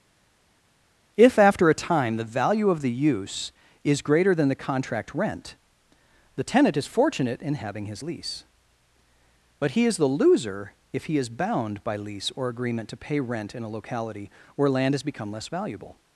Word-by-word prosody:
If, 235 +2 +9
after 200 -5 +8
a 150 - +5
time, 135 -10 0
the 115 - -4
value 190 - +1
of 165 -5 0
the 130 - 0
use 120 -6 -1 0.3
is 145 -2 +2
greater 175 +6 +4
than 155 -5 +2
the 135 - +1
contract 130 -2 -4
rent, - - -4 0.8
the - - -3
tenant - - +4
is - - -1
fortunate 125 0 0
in 145 -1 -3
having 105 -6 -8
his 105 -2 -11
lease. - - -8 1.1
But 145 - 0
he 235 +1 +3
is 225 -5 +2
the 145 -3 +3
loser 115 - +2 0.2
if 135 - -5
he 155 -3 -1
is 130 -3 -1
bound 110 -2 -4
by 105 - -4
lease 105 -1 -6
or 130 -2 -4
agreement 120 -3 -5
to 130 - -11
pay 145 +3 -3
rent 115 -6 -6
in 120 -2 -9
a 110 - -9
locality 110 -2 -8 0.3
where 140 0 +3
land 135 +1 +2
has 140 -1 -3
become 120 -8 -7
less 110 0 -9
valuable. - - -8
130 Hz, 180 wpm, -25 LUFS, 110-150 Hz, 1.1 s, If